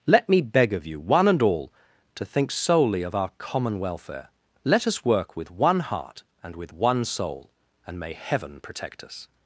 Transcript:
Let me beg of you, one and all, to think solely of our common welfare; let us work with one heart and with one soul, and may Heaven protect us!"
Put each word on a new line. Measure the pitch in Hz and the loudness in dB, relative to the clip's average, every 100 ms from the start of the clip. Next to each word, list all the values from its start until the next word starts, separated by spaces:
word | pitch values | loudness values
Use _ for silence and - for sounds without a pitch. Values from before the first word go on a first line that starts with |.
| - | 6
Let | 190 - | 4 6
me | - | 2
beg | 117 131 120 | 4 2 4
of | 95 | 0
you, | 78 78 | -6 -8
one | 82 156 202 | 2 4 4
and | 175 | 4
all, | 110 82 67 _ _ _ _ | 2 2 -6 _ _ _ _
to | - | -10
think | 101 139 139 | -4 -2 -2
solely | - - 170 131 95 | -2 2 4 4 0
of | 87 | -2
our | 98 95 _ | -2 -4 _
common | - 135 123 101 | -6 -2 -2 -2
welfare; | 92 85 - 67 - _ _ _ | -4 -6 -10 -14 -14 _ _ _
let | 131 214 233 | 0 0 0
us | - | -2
work | 123 104 85 - | 2 2 0 -10
with | 80 | -10
one | 90 151 185 | 0 2 2
heart | 147 95 64 - _ _ | -2 -8 -8 -18 _ _
and | 87 82 | -14 -12
with | 85 | -12
one | 80 117 127 | 0 0 2
soul, | 117 - 87 69 71 _ _ _ - | -2 -4 -6 -6 -14 _ _ _ -12
and | 87 | -10
may | 82 | -10
Heaven | 80 - 135 78 71 | -10 -4 -4 -4 -14
protect | - - 76 - | -14 -12 -12 -14
us!" | - - - _ | -18 -18 -20 _